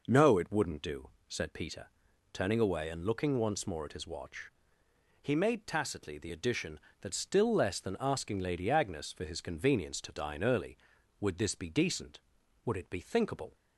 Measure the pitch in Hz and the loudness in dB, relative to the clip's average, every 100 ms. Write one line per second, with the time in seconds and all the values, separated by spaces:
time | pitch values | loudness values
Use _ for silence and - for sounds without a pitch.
0 | - 123 151 98 85 101 87 73 85 69 | 6 8 8 8 4 2 2 0 -6 -6
1 | 65 _ _ - 82 - 85 - - _ | -10 _ _ -4 -4 -4 -8 -8 -16 _
2 | _ _ _ - 95 113 107 82 78 82 | _ _ _ -2 0 4 4 2 -4 -2
3 | 92 113 151 131 110 101 - 82 73 - | -2 0 2 2 0 -2 -4 -4 -6 -10
4 | 90 76 67 - - _ _ _ _ _ | -10 -10 -10 -14 -16 _ _ _ _ _
5 | _ _ - 147 208 233 - 160 135 - | _ _ -2 2 2 0 -2 -4 -4 -8
6 | - 76 85 80 120 117 82 78 - _ | -10 -10 -8 -2 0 0 -4 -10 -16 _
7 | 98 - - 190 233 208 107 - 98 95 | -8 -6 0 2 4 4 2 0 -6 -2
8 | 135 139 - 101 90 87 92 156 117 76 | 0 -2 -2 -2 -2 -2 2 2 2 -4
9 | - - 80 82 - 80 135 123 71 - | -10 -8 -8 -6 -6 0 2 2 0 -8
10 | - 78 73 76 110 117 67 - - _ | -10 -6 -6 0 0 0 -2 -14 -20 _
11 | _ _ 101 87 107 - 87 107 175 - | _ _ -2 0 -2 -2 -2 2 2 0
12 | 69 - _ _ _ _ - 98 - 90 | -8 -16 _ _ _ _ -4 -4 -4 -10
13 | - 233 220 - 78 _ _ | -2 0 0 -4 -10 _ _